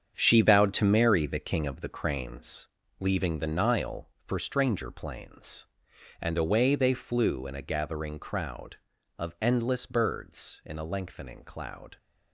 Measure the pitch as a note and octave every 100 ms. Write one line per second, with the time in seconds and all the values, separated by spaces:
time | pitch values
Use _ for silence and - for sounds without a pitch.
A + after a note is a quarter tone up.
0 | _ - - A#2 G2+ G2+ G#2 - G2+ G#2+
1 | A#2 G2 C#2+ D2 - E2+ D2 C2+ C#2+ -
2 | E2 C#2 B1 A#1 - - - _ _ _
3 | G2 F#2+ F2 D#2+ D#2 D#2+ G#2+ A2+ A#1+ A1
4 | - _ - F#2+ - C#3 C3+ G2 B1 -
5 | D2+ A#1+ G1+ - - - - _ _ _
6 | - - F2 E2 E2 A2 B2+ C#3 C3 B2+
7 | - A#2+ G#2+ C2 C2 C#2 C2 D#2 D2 D#2
8 | D2+ D2+ - G2+ D2+ A#1+ - - _ _
9 | _ - E2+ - A2+ B2 A#2 B2+ - A#2+
10 | G#2+ A1 G1+ - - - - D#2 D#2+ G2
11 | F#2 - C2 G#1+ - - C2 G1+ G#1 -
12 | _ _ _